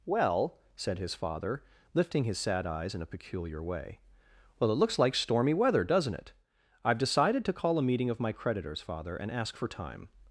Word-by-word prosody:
"Well?" - - +2 0.2
said - - -3
his - - -4
father, - - -4 0.3
lifting 165 -4 +2
his 105 -5 -2
sad 95 -3 0
eyes 80 +3 -4
in 85 - -5
a 80 +4 -10
peculiar 85 -4 -8
way. 90 0 -7 0.6
"Well, 115 - +4
it 110 - +1
looks 225 0 +4
like 125 +1 +5
stormy 120 +5 +4
weather, 240 +10 +4
doesn't 190 - +3
it? - - -12 0.5
I've 120 -1 +4
decided 210 - +4
to 190 - +2
call 165 -2 +1
a 130 - +2
meeting 125 0 +2
of 120 0 -2
my 115 -2 0
creditors, 100 -9 -3
father, 80 +3 -8
and 105 +2 -6
ask 115 -3 -4
for - - -4
time. - - -11
115 Hz, 200 wpm, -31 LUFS, 90-145 Hz, 0.6 s, like